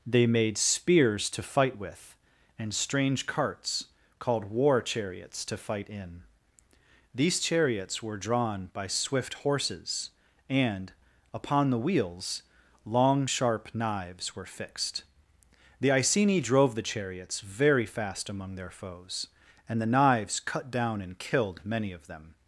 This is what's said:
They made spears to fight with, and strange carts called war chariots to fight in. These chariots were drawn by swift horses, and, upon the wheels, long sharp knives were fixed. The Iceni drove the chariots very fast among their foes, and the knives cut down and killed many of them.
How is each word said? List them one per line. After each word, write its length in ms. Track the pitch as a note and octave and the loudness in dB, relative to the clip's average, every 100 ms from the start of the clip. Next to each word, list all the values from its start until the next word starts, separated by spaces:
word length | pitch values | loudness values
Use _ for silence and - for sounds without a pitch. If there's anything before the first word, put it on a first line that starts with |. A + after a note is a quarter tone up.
They 200 | - A#2+ | 4 4
made 320 | A#2+ A#2 A2 G#2+ | 6 4 2 2
spears 720 | - - - F3 B2 G#2 - | 0 0 4 6 6 2 -4
to 120 | - | -6
fight 340 | - - C3 G#2 | -2 2 2 0
with, 380 | F#2 - - - _ _ _ - | -12 -12 -20 -20 _ _ _ -10
and 160 | A2 | -6
strange 540 | F#2+ - C#3 C3+ C3 - | -4 -2 0 2 0 -2
carts 580 | - B2 F2 - - - _ _ _ | -2 -2 -4 -6 -8 -8 _ _ _
called 260 | - A#2 | -2 -2
war 360 | G2+ A2 C#3+ B2 | -2 2 4 4
chariots 640 | - A#2 G2 F#2 F2+ - | 2 -4 -6 -8 -12 -12
to 120 | - A2 | -8 -8
fight 320 | - G#2 G2 | -6 -6 -6
in. 320 | G#2 F#2 F2 - _ _ _ _ _ _ _ _ | -10 -10 -14 -20 _ _ _ _ _ _ _ _
These 260 | A2+ E3 - | 0 0 2
chariots 640 | - E3 D3+ G#2+ F#2 - | 0 2 2 0 -4 -8
were 160 | A2+ G#2 | -6 -6
drawn 520 | G2 A#2+ A#2 G2 F2+ | 0 0 0 -2 -8
by 140 | G#2+ G2 | -8 -4
swift 480 | - - C3 - | -4 0 -2 -2
horses, 760 | - C#3+ C#3 - F2 - - - _ _ _ - | -4 0 0 -2 -6 -8 -8 -8 _ _ _ -2
and, 420 | C3+ B2+ G2 F#2 - _ _ _ | 0 2 -2 -8 -16 _ _ _
upon 360 | A2 - C#3+ C#3 | -12 0 2 4
the 100 | A#2+ | 2
wheels, 640 | C#3 F3 F#2 F2 - - _ _ _ _ | 2 0 0 -6 -8 -10 _ _ _ _
long 420 | A2+ A#2+ C3+ C#3 | -2 2 4 4
sharp 500 | C3+ - B2 A2 - | 0 0 0 0 -4
knives 600 | A2 A2+ G2+ F2+ F2+ - | -4 -4 -4 -8 -10 -10
were 100 | - | -10
fixed. 580 | F2+ - G#2 - - - - _ _ _ _ _ - _ | -14 -12 -12 -6 -6 -6 -14 _ _ _ _ _ -20 _
The 100 | C3 | 4
Iceni 500 | C3+ B2+ G#3 G#3 F#3+ | 4 4 4 4 4
drove 340 | A2+ C3+ C#3 | 4 6 6
the 80 | A2 | 2
chariots 580 | G2+ A2 G2 F#2 F2+ - | -6 -6 -8 -10 -10 -10
very 440 | G2+ G2 D3 C3+ | -10 2 4 4
fast 440 | G#2+ - G#2 F#2 - | 2 -4 -6 -6 -8
among 260 | G2 F#2+ | -8 -8
their 160 | F#2+ F#2 | -10 -12
foes, 560 | - F#2+ F2 F#2 - - _ _ - - | -12 -12 -12 -10 -10 -10 _ _ -20 -4
and 120 | A2+ | -2
the 60 | A2+ | 2
knives 520 | B2+ C#3 A#2+ G2+ - | 6 6 4 0 -6
cut 320 | - D#3+ C3 | -4 -6 -4
down 300 | A#2+ A#2 G#2+ | -2 -2 -2
and 180 | F#2 F#2 | -8 -12
killed 420 | - D3 G#2 E2+ | -2 0 0 -4
many 260 | G2+ A2+ G2+ | -4 -4 -4
of 160 | F2 - | -8 -14
them. 280 | E2 D#2+ - | -16 -16 -20